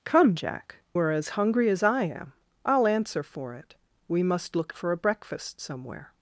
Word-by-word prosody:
Come, 315 - +6
Jack, 155 - -7 0.2
are 160 -2 +3
as 155 0 -2
hungry 225 +2 +2
as 195 +1 0
I 215 +2 +4
am, 145 -5 -7 0.3
I'll 265 -4 +5
answer 215 -7 0
for 135 -5 -10
it; 120 - -18 0.3
we 175 +1 +1
must 180 -1 -1
look 165 -1 -2
for 175 - -4
a 175 - 0
breakfast 210 +4 -3
somewhere." 130 -4 -11
180 Hz, 185 wpm, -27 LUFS, 155-220 Hz, 0.3 s, Come